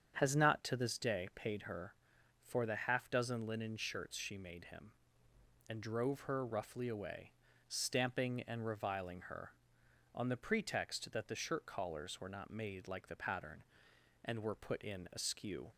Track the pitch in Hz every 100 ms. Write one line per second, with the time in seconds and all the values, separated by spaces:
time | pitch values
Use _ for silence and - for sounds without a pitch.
0 | _ - 139 147 151 - - 123 120 -
1 | 120 98 95 - 113 104 104 87 92 -
2 | _ - - _ - 123 113 104 - 123
3 | - 127 123 120 110 110 110 110 - 104
4 | 82 - - 98 90 85 85 - 110 -
5 | _ _ - - - - - 113 107 113
6 | 127 139 - 135 123 110 - 123 123 107
7 | 85 87 - _ - - _ - - 127
8 | 123 - 127 123 117 117 113 107 101 98
9 | 90 90 - 50 - - _ - - -
10 | - - 123 123 - 220 - 110 - -
11 | - 113 - 110 - 160 - - 90 78
12 | 87 - 92 98 - 107 107 95 92 92
13 | - - - 92 80 80 - - - -
14 | - _ - 117 107 98 - - 101 95
15 | 87 - - - 107 78 87